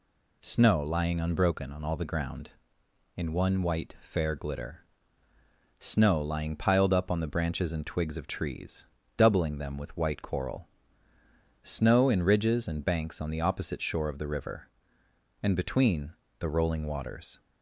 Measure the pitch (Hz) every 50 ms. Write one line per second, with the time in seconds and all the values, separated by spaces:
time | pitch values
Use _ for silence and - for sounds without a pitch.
0 | _ _ _ _ _ _ _ _ - - - - 120 113 92 78 73 76 82 85
1 | 85 85 87 85 82 87 85 71 92 87 82 - 71 67 73 76 76 78 80 78
2 | 85 73 - 80 71 65 67 65 - - _ _ _ _ _ _ _ _ _ _
3 | _ _ _ - 85 80 78 87 92 95 95 95 90 85 82 82 78 - - -
4 | - - - 82 78 78 78 69 - 76 69 64 58 58 82 - _ _ _ _
5 | _ _ _ _ _ _ _ _ _ _ _ _ _ _ _ _ - - - 110
6 | 107 104 87 78 76 76 78 78 76 78 78 - - - 95 95 98 95 92 92
7 | - - 90 85 80 76 - 85 82 85 85 - 90 78 80 78 76 - - 90
8 | 85 78 73 78 71 - - - 82 73 64 - - - - - - _ _ _
9 | _ _ _ - 110 113 101 92 82 78 73 73 73 69 69 69 71 - - -
10 | 82 78 76 - - - - 69 67 64 50 - - _ _ _ _ _ _ _
11 | _ _ _ _ _ _ _ _ _ _ _ _ _ - - - 113 113 117 123
12 | 131 139 110 92 87 90 104 104 107 113 117 120 117 - 78 76 71 95 87 82
13 | 78 78 - - 78 78 80 80 80 90 92 - - - - - - - - 82
14 | 78 76 71 67 76 73 73 71 - - 50 - - _ _ _ _ _ _ _
15 | _ _ _ _ _ _ _ _ - 104 92 82 87 - - 131 135 117 87 76
16 | 71 76 - _ _ _ _ _ - 80 73 82 82 82 80 80 78 76 73 69
17 | 64 60 50 - - - - - _ _ _ _